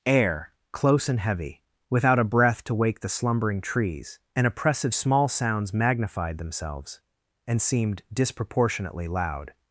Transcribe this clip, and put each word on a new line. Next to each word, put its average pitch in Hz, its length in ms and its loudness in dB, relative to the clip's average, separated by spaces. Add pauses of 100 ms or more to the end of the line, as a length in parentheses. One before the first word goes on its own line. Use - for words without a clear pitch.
Air, 101 480 2 (180)
close 143 360 2
and 127 120 0
heavy, 90 440 -4 (260)
without 123 300 4
a 113 40 4
breath 117 400 4
to 120 100 -4
wake 113 280 0
the 104 80 -6
slumbering 113 500 0
trees; 90 600 -4 (140)
an 123 120 2
oppressive 135 500 0
small 139 340 2
sounds 107 460 -2
magnified 107 640 -2
themselves, 80 640 -10 (440)
and 117 140 0
seemed 110 420 -2 (120)
disproportionately 110 960 -2
loud. 82 440 -4 (180)